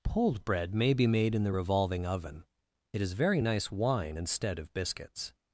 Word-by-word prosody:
Pulled 215 Hz, -, 0 dB
bread 90 Hz, -3 st, -1 dB
may 120 Hz, +5 st, +4 dB
be 125 Hz, -3 st, +4 dB
made 110 Hz, 0 st, +3 dB
in 105 Hz, -, +1 dB
the 100 Hz, -, +1 dB
revolving 95 Hz, -1 st, 0 dB
oven. 85 Hz, -4 st, -6 dB, 0.5 s
It 105 Hz, -, -3 dB
is 95 Hz, -2 st, -2 dB
very 165 Hz, -, +3 dB
nice 115 Hz, -4 st, 0 dB
wine 100 Hz, -7 st, -1 dB
instead 85 Hz, +1 st, -2 dB
of 80 Hz, +2 st, -12 dB
biscuits. 90 Hz, -3 st, -5 dB
100 Hz, 185 wpm, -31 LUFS, 90-115 Hz, 0.5 s, may